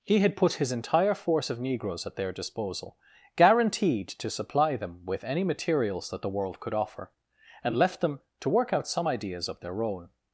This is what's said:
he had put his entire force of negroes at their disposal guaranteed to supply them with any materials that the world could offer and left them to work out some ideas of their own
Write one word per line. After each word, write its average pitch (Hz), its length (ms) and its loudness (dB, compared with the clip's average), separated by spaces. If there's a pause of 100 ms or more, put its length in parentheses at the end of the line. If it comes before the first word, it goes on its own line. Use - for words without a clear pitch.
he 208 160 4
had 196 180 4
put 175 160 4
his 127 180 -2
entire 165 420 2
force 160 380 0
of 117 80 -4
negroes 107 480 -4
at - 80 -10
their 95 160 -4
disposal 92 680 -8 (380)
guaranteed 185 720 4
to - 220 -6
supply 143 440 0
them 90 300 -8
with 92 180 -4
any 143 200 -2
materials 139 680 0
that - 140 -6
the 98 100 -2
world 98 260 -4
could 107 140 -6
offer 104 380 -4 (520)
and 117 140 0
left 175 240 2
them 147 200 -2 (180)
to - 100 -2
work 220 240 2
out 147 140 0
some 170 200 -2
ideas 98 440 -2
of 85 100 -8
their 92 240 -4
own 90 260 -6 (240)